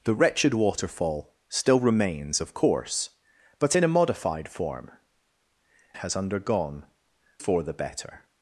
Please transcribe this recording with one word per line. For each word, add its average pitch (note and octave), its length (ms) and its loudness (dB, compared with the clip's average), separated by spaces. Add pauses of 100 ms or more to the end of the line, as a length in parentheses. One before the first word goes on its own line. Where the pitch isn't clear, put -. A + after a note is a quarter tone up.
The A2 120 2
wretched C#3+ 400 2
waterfall F2+ 800 -2 (120)
still - 320 4
remains, F#2+ 640 0
of - 140 -8
course, - 560 0 (480)
but D3 180 2
in F3+ 80 4
a E3+ 40 4
modified A2 600 0
form; C2+ 440 -8 (1040)
has F#2 200 -8
undergone F#2+ 720 -4 (520)
for F2 240 0
the D2+ 140 -6
better. - 500 -10 (160)